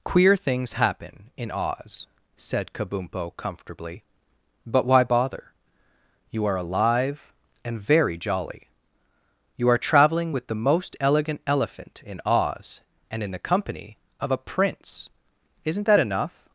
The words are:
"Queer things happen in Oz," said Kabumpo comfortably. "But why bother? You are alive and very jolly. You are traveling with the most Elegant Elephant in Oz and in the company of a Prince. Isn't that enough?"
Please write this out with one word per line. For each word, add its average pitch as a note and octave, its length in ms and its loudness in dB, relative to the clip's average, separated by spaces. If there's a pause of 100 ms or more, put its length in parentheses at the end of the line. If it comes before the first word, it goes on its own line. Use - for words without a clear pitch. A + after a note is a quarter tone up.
"Queer F#3 320 4
things B2+ 380 -2
happen G#2 640 -2
in A2+ 140 -6
Oz," - 560 -2 (280)
said - 380 -4
Kabumpo F#2 640 -6
comfortably. E2+ 680 -8 (640)
"But A#2+ 200 2
why B2+ 180 6
bother? B2 500 -2 (760)
You A2 140 -2
are G2+ 100 2
alive A2+ 800 -2 (300)
and A#2 160 -6
very G#2+ 380 2
jolly. F#2 500 -4 (880)
You B2 140 2
are A#2+ 80 6
traveling D#3+ 560 4
with C#3 160 -4
the A2+ 80 -4
most C#3 460 0
Elegant D3+ 440 0
Elephant - 580 -2
in G2+ 200 -10
Oz G#2 580 0 (280)
and A2+ 140 -4
in G2 80 -6
the F#2 80 -8
company G#2 580 -4 (220)
of C3+ 100 -4
a C3 80 0
Prince. - 720 -4 (540)
Isn't G3 240 -2
that G#3 120 6
enough?" A2+ 460 -2 (100)